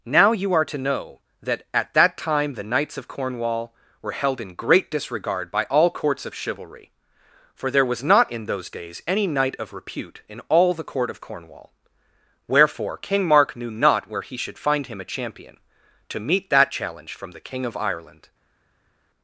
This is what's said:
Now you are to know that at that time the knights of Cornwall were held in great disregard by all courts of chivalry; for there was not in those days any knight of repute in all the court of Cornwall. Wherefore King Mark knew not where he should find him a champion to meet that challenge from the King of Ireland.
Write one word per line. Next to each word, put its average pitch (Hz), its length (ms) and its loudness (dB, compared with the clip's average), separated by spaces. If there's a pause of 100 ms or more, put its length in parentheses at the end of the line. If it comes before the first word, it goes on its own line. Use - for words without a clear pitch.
Now 170 260 6
you 196 220 -2
are 156 120 4
to 151 120 -8
know 117 420 -4 (240)
that 117 200 -2 (100)
at 117 200 -2
that 175 240 4
time 147 380 -2
the 107 80 -6
knights 120 340 -2
of 123 100 -10
Cornwall 117 640 -4 (300)
were 104 120 -4
held 135 260 0
in 95 160 -10
great 127 360 4
disregard 101 600 -4
by 107 140 0
all 160 260 4
courts 143 340 -2
of 110 100 -8
chivalry; 82 580 -8 (600)
for - 160 -4
there 135 160 4
was 120 160 0
not 196 300 4
in 117 140 -6
those 101 240 -4
days 85 400 -12
any 202 180 0
knight 135 320 -2
of - 140 -8
repute 98 560 -10
in 107 180 -12
all 180 260 4
the 160 120 -6
court 123 260 -2
of - 80 -12
Cornwall. 85 540 -14 (760)
Wherefore 120 500 2
King 196 300 -2
Mark 147 300 6
knew 120 160 -6
not 113 360 2
where 104 120 0
he 123 160 -10
should - 200 -8
find 147 300 0
him 104 140 -10
a 92 40 -8
champion 104 520 -8 (500)
to - 140 -4
meet 165 280 0
that - 220 4
challenge 85 420 -8
from 90 200 -12
the 82 80 -16
King 131 240 -6
of 117 100 -6
Ireland. 82 540 -6 (960)